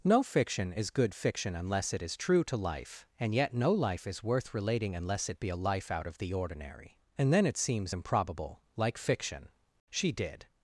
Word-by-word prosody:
No 230 +8 +8
fiction 95 - +1
is 105 -1 -2
good 120 -5 +2
fiction 90 - -1
unless 95 +3 -1
it 95 - -2
is 85 -1 -4
true 180 -2 +5
to 125 - -2
life, 85 - -6
and 110 -2 0
yet 140 0 +3
no 120 +9 +4
life 105 - +1
is 95 +2 -6
worth 120 +3 0
relating 110 -2 -1
unless 90 +3 -2
it - - -7
be 100 - -3
a 90 - -3
life 95 +2 -1
out 80 +1 -3
of 85 - -10
the 95 -1 -5
ordinary; 85 -7 -7 0.2
and 140 0 +5
then 200 +4 +7
it 170 - +1
seems 105 -8 0
improbable 90 -3 -2 0.2
like - - +1
fiction." - - -2 0.4
She - - +1
did - - -6
100 Hz, 205 wpm, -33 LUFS, 90-120 Hz, 0.4 s, No